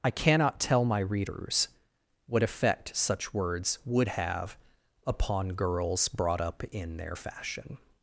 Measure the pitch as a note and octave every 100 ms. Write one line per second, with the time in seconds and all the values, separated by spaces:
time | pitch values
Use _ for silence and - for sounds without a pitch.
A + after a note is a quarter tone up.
0 | C3 - D#3+ D#3 D3 - - B2+ B2 G#2
1 | F#2+ G2+ G2 - - - - _ _ _
2 | _ _ - A#2 A2+ - A#2+ - - -
3 | - G2 - G#2 F2 F2 F2+ - B2 A#2+
4 | A#2 - F2 F2 F#2 - - _ _ _
5 | - - - G2 F#2+ F#2 F#2 F2 F2 F2+
6 | - - F2 E2+ E2+ - - G#2 E2 E2
7 | E2 - - - - - - C#3 _ _